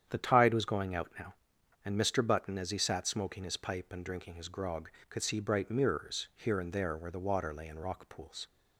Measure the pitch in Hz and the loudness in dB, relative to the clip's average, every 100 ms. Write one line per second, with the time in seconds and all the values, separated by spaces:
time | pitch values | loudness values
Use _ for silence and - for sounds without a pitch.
0 | _ - - 127 117 113 107 101 95 87 | _ -6 6 8 10 6 0 -2 0 -2
1 | - - 90 - _ _ _ _ 98 101 | -4 -8 -14 -14 _ _ _ _ -4 2
2 | 110 - 113 101 - 95 90 101 - 92 | 2 4 4 2 2 -6 -4 -2 0 0
3 | - 110 95 - 92 - - 92 - 90 | 0 -2 -4 -6 -6 -6 -4 -6 -6 -10
4 | 90 90 90 85 85 95 95 80 78 - | -6 -8 -8 -12 -10 -6 -4 -4 -8 -20
5 | - 113 - 107 101 104 - 117 131 78 | -10 -4 -2 -2 2 0 2 2 4 2
6 | - - - _ 120 101 87 98 90 80 | -4 -8 -8 _ -2 0 -2 -2 -2 -2
7 | 87 90 95 95 82 76 80 78 90 92 | -6 -4 0 0 0 -6 -10 -8 -6 -8
8 | - - 71 - - _ _ | -10 -16 -14 -14 -14 _ _